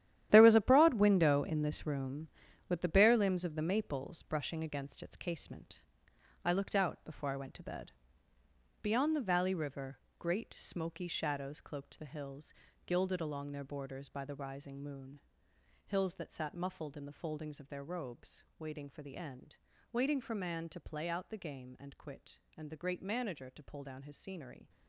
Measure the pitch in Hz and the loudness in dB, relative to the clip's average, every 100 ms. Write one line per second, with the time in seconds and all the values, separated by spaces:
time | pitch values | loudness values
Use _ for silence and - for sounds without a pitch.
0 | _ _ _ 214 226 220 - 269 320 240 | _ _ _ 12 12 10 8 8 8 6
1 | 208 196 156 143 - 151 151 151 156 139 | 6 6 6 4 2 0 0 -2 -4 -4
2 | 131 143 160 - - - _ 175 170 196 | -4 -6 -10 -16 -20 -20 _ -2 4 6
3 | 220 240 196 185 175 151 160 208 - 135 | 8 6 4 2 -2 -2 0 0 0 -6
4 | - - - 151 - 165 160 143 139 - | -4 -8 -4 -4 -4 -6 -4 -6 -8 -10
5 | - - - 165 - - - - _ _ | -12 -8 -6 -4 -8 -10 -14 -18 _ _
6 | _ _ - _ 175 180 196 202 180 - | _ _ -20 _ 0 0 2 2 0 -2
7 | - - 143 139 135 - 170 - - - | -14 -6 -4 -4 -8 -10 -8 -8 -10 -18
8 | _ _ _ _ _ _ _ _ 208 226 | _ _ _ _ _ _ _ _ 0 2
9 | 302 311 190 180 185 185 147 139 135 131 | 2 0 2 2 2 0 -2 -4 -10 -10
10 | _ _ 170 180 - - - 170 165 - | _ _ -2 -2 -4 -8 -6 -2 -4 -4
11 | 175 - 156 143 139 151 - 143 - - | -6 -2 -2 -2 -6 -10 -8 -10 -10 -14
12 | 143 151 139 135 151 - - _ - 175 | -10 -8 -8 -8 -10 -12 -20 _ -2 0
13 | 185 180 156 143 143 143 139 143 135 135 | 2 0 -2 -4 -4 -6 -6 -6 -6 -8
14 | 139 143 139 139 135 139 139 139 143 139 | -8 -8 -6 -6 -6 -8 -10 -8 -8 -8
15 | 135 143 _ _ _ _ _ _ - 196 | -12 -16 _ _ _ _ _ _ -2 0
16 | 190 - - - 151 170 180 - 151 143 | 0 -2 -8 -4 -4 -2 -6 -4 -8 -8
17 | 143 - 160 151 151 147 135 143 143 180 | -10 -6 -6 -4 -6 -10 -10 -10 -6 -6
18 | 131 120 - - - _ 156 147 143 - | -6 -8 -10 -12 -14 _ -8 -8 -10 -12
19 | 143 - 143 127 156 - _ _ _ 233 | -12 -8 -8 -10 -16 -20 _ _ _ -2
20 | 277 285 - 214 180 165 165 170 - 151 | 0 0 -2 -4 -2 -4 -6 -8 -8 -6
21 | 170 170 - 214 156 135 127 127 139 - | -4 -4 -6 -10 -8 -10 -12 -12 -14 -12
22 | - 131 - - _ - 156 151 180 180 | -12 -12 -14 -16 _ -14 -12 -6 -4 -4
23 | 190 233 240 156 131 - - 143 135 131 | -4 -4 -4 -6 -12 -14 -12 -10 -10 -10
24 | 139 147 - 190 127 - - _ | -12 -12 -10 -10 -12 -14 -20 _